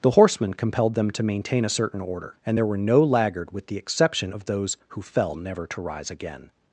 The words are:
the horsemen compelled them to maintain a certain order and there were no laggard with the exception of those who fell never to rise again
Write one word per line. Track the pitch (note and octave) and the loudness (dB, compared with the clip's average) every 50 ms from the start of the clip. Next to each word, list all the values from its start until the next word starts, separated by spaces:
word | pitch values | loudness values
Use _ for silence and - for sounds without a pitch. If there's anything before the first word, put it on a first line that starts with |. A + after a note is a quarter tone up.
the | - C3 | 4 6
horsemen | B2 G3+ G#3+ G#3+ - - A2 G2 F#2 | 8 8 8 8 6 -2 -4 -4 -2
compelled | - - A2+ - - A2 A2+ A2+ | -2 -2 -2 2 2 2 2 2
them | A2+ G#2+ G#2+ | 0 0 0
to | - - A2+ | 0 -2 -2
maintain | G#2+ G2+ G2+ G2+ - C3 B2 A2+ | -2 -2 -2 -4 -2 0 0 0
a | G#2 | 0
certain | - - A2+ - - G2 | 0 -2 -2 -2 -4 -8
order | F#2 F#2 F2+ F2+ F2 - - _ _ | -6 -6 -8 -8 -10 -14 -18 _ _
and | A2+ A2 | -2 0
there | A2 A2+ | 2 2
were | G#2+ G#2 | 0 0
no | G2 G2+ G#2+ A#2+ C#3+ | 0 2 4 6 6
laggard | D#3 D3+ B2+ A#2+ A2 G#2 F2 F2+ E2+ - | 6 6 4 2 2 0 -2 -6 -10 -8
with | F#2 G2 - | -10 -10 -8
the | - G#2 G2 | -8 -8 -8
exception | _ - - - D#3+ D#3+ - - G#2 F#2 | _ -8 2 2 2 2 2 -4 -6 -6
of | G2 G#2 G2+ | -8 -8 -6
those | - G2+ G2+ G2 F#2+ - _ _ _ | -4 -4 -2 -2 -4 -6 _ _ _
who | - G#2+ | -12 -12
fell | G2 - - B2+ G#2 E2 D2+ | -12 -4 -2 -2 -2 0 -4
never | D#2+ F2 F#2+ F#2 F2 E2+ - | -8 -8 -8 -8 -8 -8 -8
to | - - | -10 -8
rise | F2 E2 D2+ D2+ D2+ - | -8 -8 -8 -10 -12 -12
again | F2+ - - E2 D2 B1+ C2 - _ _ _ _ | -12 -12 -12 -12 -12 -14 -18 -20 _ _ _ _